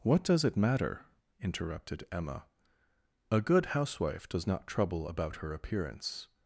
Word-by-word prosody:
"What 170 +5 +6
does 175 -5 +5
it 135 - +2
matter?" 115 +6 +2 0.4
interrupted - - -5
Emma. 80 -6 -5 0.9
"A 110 0 +6
good 180 - +6
housewife 145 -1 -1
does 90 -3 -3
not 95 -1 -1
trouble 85 -7 0
about 80 -2 -4
her 75 -1 -6
appearance." 80 - -5
105 Hz, 140 wpm, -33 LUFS, -, 0.9 s, What